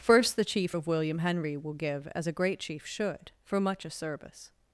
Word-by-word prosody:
First, 230 0 +8
the 220 - +4
chief 190 -4 0
of 170 -2 -3
William 160 -1 +1
Henry 165 -4 0
will 150 +1 -7
give 145 -1 -3
as 170 0 -2
a 170 - 0
great 185 +3 +1
chief 155 -2 -7
should 205 -3 -4
for 200 - 0
much 195 -1 0
a 160 - -9
service. 155 -2 -8
170 Hz, 215 wpm, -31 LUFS, 155-195 Hz, -, First